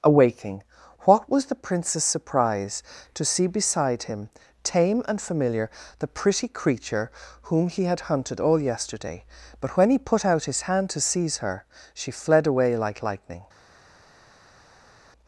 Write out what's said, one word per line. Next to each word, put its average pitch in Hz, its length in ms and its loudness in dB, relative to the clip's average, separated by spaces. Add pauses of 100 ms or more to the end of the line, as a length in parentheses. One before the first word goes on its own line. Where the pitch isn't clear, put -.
Awaking, 120 600 4 (380)
what 208 280 4
was 277 160 2
the 262 100 -6
prince's 170 480 -4
surprise 110 800 -2 (320)
to - 100 -6
see 180 220 0
beside 175 580 -2
him, 107 260 -8 (340)
tame 185 440 2
and 208 140 -4
familiar, 120 480 -2 (300)
the 147 80 -4
pretty - 400 -2
creature 117 640 -2 (320)
whom 165 260 0
he 190 140 -4
had 175 260 -2
hunted 135 300 -2
all 156 200 4
yesterday; 113 680 -6 (340)
but - 180 -4
when 196 140 6
he 277 80 4
put - 260 0
out 170 200 2
his 139 160 -4
hand 190 280 -2
to 147 120 -6
seize 165 360 -2
her, 98 280 -6 (280)
she - 160 -10
fled 156 380 2
away 127 280 2
like 107 280 -4
lightning. 95 400 -8 (1800)